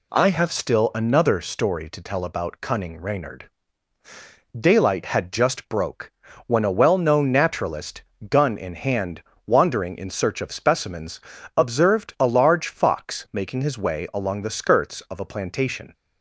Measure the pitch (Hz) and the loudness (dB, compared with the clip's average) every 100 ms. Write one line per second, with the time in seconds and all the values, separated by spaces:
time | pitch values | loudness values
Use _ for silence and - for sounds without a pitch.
0 | _ 120 190 160 170 - - 113 113 113 | _ 2 2 2 -2 -2 0 2 2 0
1 | 113 143 160 95 - - 110 85 78 - | 2 4 4 0 -4 -4 -2 -2 -8 -12
2 | - 98 90 85 87 - - 117 87 80 | -6 -6 -4 -4 -6 -8 -4 -2 -4 -8
3 | 90 101 80 - - _ _ _ _ _ | -6 -6 -8 -14 -20 _ _ _ _ _
4 | - - - _ _ 117 156 220 123 95 | -20 -20 -20 _ _ 0 4 6 4 2
5 | - 117 90 110 123 - _ 107 85 - | 0 -2 -2 0 0 0 _ -2 -2 -4
6 | - _ - - - 117 104 95 143 190 | -20 _ -20 -20 0 2 2 4 6 6
7 | 165 151 143 131 160 - 90 78 - - | 4 4 4 2 2 0 -6 -6 -10 -16
8 | _ _ 107 139 143 101 92 85 135 123 | _ _ 0 2 2 -2 -10 -6 -2 -2
9 | 90 82 _ _ - 120 175 120 90 - | -4 -8 _ _ 2 4 4 2 -4 -6
10 | 95 - 117 - 98 - - 160 101 87 | -10 -2 -2 -2 -10 0 0 0 -4 -8
11 | 82 - - - - - 127 120 180 214 | -10 -14 -18 -20 -4 0 0 2 2 2
12 | - _ 127 120 143 170 - - 143 - | -4 _ 2 4 4 2 -2 0 0 0
13 | - - - 104 95 131 147 131 92 78 | -6 -12 -8 -8 -6 -4 -4 -2 -4 -4
14 | 90 101 95 101 101 - - 127 76 - | -6 -4 -4 -4 -6 -4 2 2 2 -12
15 | - 95 95 104 92 - 131 - - _ | -12 -10 -8 -8 -8 -4 -4 -6 -14 _
16 | _ _ | _ _